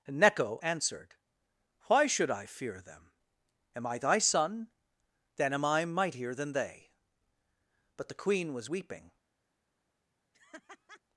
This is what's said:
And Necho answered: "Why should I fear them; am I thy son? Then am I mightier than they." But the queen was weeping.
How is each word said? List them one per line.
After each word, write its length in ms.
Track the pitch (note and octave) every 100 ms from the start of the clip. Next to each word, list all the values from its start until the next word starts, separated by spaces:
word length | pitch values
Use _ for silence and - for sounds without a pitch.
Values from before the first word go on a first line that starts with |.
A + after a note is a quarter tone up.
And 140 | - C#3
Necho 420 | G3+ - A2+ A#2
answered: 520 | E3 E3 - - - - _ _ _ _ _ _ -
"Why 200 | B3+ D4+
should 240 | - D3+
I 160 | G2+ G#2
fear 340 | - B2 F#2
them; 320 | F2+ D2+ D#2+ _ _ _ _ _ _
am 100 | A#2+ A#2+
I 120 | A#2+
thy 200 | C3+ G3+
son? 500 | - F3 D#3 A3+ A3 _ _ _ _ _ _ -
Then 160 | C#3
am 120 | C#3
I 200 | D3 D#3
mightier 500 | E3+ E3+ F#3+ B2 B2
than 180 | B2+ D3
they." 380 | C#3 G2+ D#2+ _ _ _ _ _ _ _ _ _ _ _ -
But 120 | C#3
the 60 |
queen 380 | C#3 F#3+ G3 E3+
was 180 | B2 A2
weeping. 440 | F#3 F3+ E2+ E2 _ _ _ _ _ _ _ _ _ _ _ _ _ _ D#4 _ D4 _ G4+ _